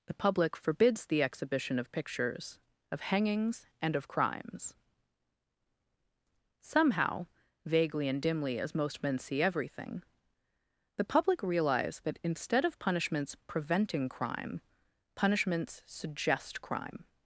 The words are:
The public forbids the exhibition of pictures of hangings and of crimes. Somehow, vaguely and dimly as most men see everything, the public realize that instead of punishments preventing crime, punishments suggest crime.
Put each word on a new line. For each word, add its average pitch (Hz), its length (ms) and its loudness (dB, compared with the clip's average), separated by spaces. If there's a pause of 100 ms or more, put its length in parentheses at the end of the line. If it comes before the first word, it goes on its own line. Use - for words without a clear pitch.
The - 60 -8
public 180 420 2
forbids 220 500 4
the 151 180 2
exhibition 131 560 -2
of 120 120 -4
pictures - 680 -4 (320)
of 147 100 -6
hangings 214 640 0 (160)
and 160 140 0
of 143 120 -4
crimes. - 680 -2 (1800)
Somehow, 202 680 2 (380)
vaguely 156 420 2
and 135 140 0
dimly 147 380 0
as 113 160 -4
most 147 260 -2
men 139 160 0
see 139 240 -4
everything, 175 600 -2 (960)
the 208 60 0
public 349 380 2
realize 160 600 0
that - 220 -4
instead 226 420 0
of 339 120 -2
punishments 165 580 -2 (120)
preventing 160 600 0
crime, - 520 -6 (540)
punishments 190 680 0
suggest - 760 -4
crime. - 440 -8 (200)